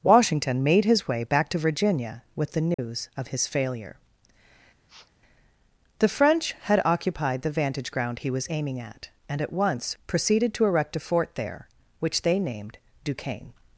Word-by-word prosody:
Washington 155 - +6
made 180 +9 +5
his 225 -2 +4
way 115 - -1
back 145 +6 +2
to 175 - 0
Virginia 155 - 0
with 150 -1 -3
the 160 - 0
news 125 -9 -3
of 135 -3 -7
his 130 - 0
failure. 130 -8 -4 2.0
The 215 - +5
French 305 +8 +3
had 205 -1 +4
occupied 155 -6 0
the 155 - -1
vantage 140 -4 -2
ground 120 -2 -3
he 135 - -4
was 130 +4 -3
aiming 145 -6 -4
at 115 -1 -14 0.2
and 145 +1 -3
at - - -5
once 190 -9 -1
proceeded 215 +6 +2
to 225 - +3
erect 160 -6 +1
a - - 0
fort 170 +1 -1
there, - - -7 0.3
which 160 0 0
they 175 +2 +3
named 115 - -6 0.3
Duquesne. 140 -4 -6
150 Hz, 160 wpm, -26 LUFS, 130-180 Hz, 2.0 s, Washington